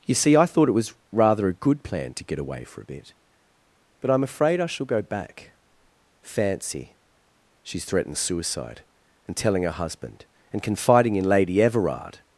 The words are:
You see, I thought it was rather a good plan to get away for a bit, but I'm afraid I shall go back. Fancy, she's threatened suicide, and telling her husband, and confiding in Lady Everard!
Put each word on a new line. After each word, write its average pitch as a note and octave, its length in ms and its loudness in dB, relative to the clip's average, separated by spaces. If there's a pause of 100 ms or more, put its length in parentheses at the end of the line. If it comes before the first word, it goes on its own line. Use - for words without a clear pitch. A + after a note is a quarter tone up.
You - 100 0
see, D3+ 200 4
I D#3+ 100 6
thought D#3 240 2
it G#2+ 100 2
was A2 140 -4 (180)
rather G#2+ 360 4
a F#2 60 0
good C#3+ 300 -2
plan C2+ 320 -8
to - 80 -12
get D2 160 -6
away C2+ 240 -8
for A1 180 -18
a G1+ 60 -20
bit, - 280 -16 (880)
but C3 80 -2
I'm C3+ 140 2
afraid D#3+ 380 0
I E3+ 60 -2
shall C#3 200 -8
go A2+ 140 0
back. - 500 -10 (720)
Fancy, F#2+ 760 -4 (680)
she's - 220 -10
threatened D#2+ 320 -2
suicide, C2 680 -6 (440)
and - 80 -10
telling G2 280 0
her E2+ 80 -2
husband, D#2+ 540 -10 (260)
and G#2 120 -6
confiding A#2 520 4
in F#2+ 100 0
Lady F#2+ 360 4
Everard! F#2 580 0 (180)